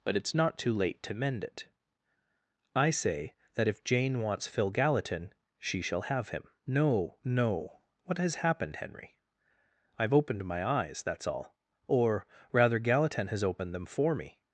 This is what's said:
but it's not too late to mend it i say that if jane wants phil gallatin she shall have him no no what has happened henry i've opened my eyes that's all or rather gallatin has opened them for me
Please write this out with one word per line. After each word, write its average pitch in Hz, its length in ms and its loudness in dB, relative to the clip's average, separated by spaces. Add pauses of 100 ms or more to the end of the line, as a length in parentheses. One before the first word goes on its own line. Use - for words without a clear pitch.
but 98 120 -2
it's - 180 -2
not 160 240 0
too 120 160 0
late 95 300 0
to - 100 -8
mend 123 300 -4
it - 240 -12 (1080)
i 139 140 4
say 80 460 -2 (180)
that 113 140 2
if 104 160 -2
jane 127 380 0
wants 107 260 -2
phil 98 240 0
gallatin 104 640 0 (260)
she - 220 -4
shall 87 200 -2
have 131 300 -4
him 76 140 -6 (220)
no 131 580 2
no 117 560 0 (240)
what 180 140 -4
has 180 180 -2
happened 165 420 -2
henry - 400 -14 (800)
i've 113 160 2
opened 123 320 2
my 87 180 -2
eyes 104 380 -2
that's - 260 -4
all 65 260 -6 (320)
or 117 400 2 (260)
rather 120 280 6
gallatin 120 480 2
has 104 160 -2
opened 90 300 -2
them 90 120 -6
for 147 300 0
me 76 240 -10 (140)